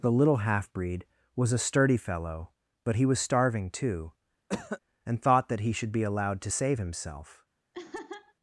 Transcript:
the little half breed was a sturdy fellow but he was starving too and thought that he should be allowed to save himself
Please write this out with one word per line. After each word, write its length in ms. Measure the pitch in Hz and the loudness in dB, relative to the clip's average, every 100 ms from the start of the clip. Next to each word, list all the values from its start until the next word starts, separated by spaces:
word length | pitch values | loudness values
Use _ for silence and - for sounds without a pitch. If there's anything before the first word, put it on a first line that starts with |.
the 100 | 120 | 4
little 260 | 120 147 131 | 4 6 4
half 360 | 104 104 - | 2 0 -2
breed 320 | 95 90 90 - _ _ | -6 -4 -6 -8 _ _
was 180 | - 123 | -2 2
a 60 | 120 | 2
sturdy 380 | - 143 135 120 | 2 4 6 4
fellow 520 | - 85 82 80 82 _ _ _ | 0 -6 -6 -8 -12 _ _ _
but 120 | - | -2
he 100 | 110 | 2
was 140 | 131 127 | 2 2
starving 500 | - 127 127 113 92 | 2 2 2 0 -6
too 440 | - 131 87 80 _ _ _ _ 196 - 202 _ _ | -4 -4 -4 -8 _ _ _ _ -8 -8 -12 _ _
and 160 | - 117 | -6 -2
thought 280 | 135 127 - | 4 2 2
that 100 | 113 | -4
he 140 | 110 | -2
should 180 | 107 113 | -2 -4
be 120 | 110 | -2
allowed 380 | 107 104 101 98 | -2 -2 -2 -4
to 80 | 104 | -6
save 300 | - 135 127 | -4 -2 -2
himself 640 | 90 82 82 73 76 - _ _ _ 359 339 440 - 415 _ _ | -4 -8 -10 -12 -16 -20 _ _ _ -16 -12 -14 -12 -16 _ _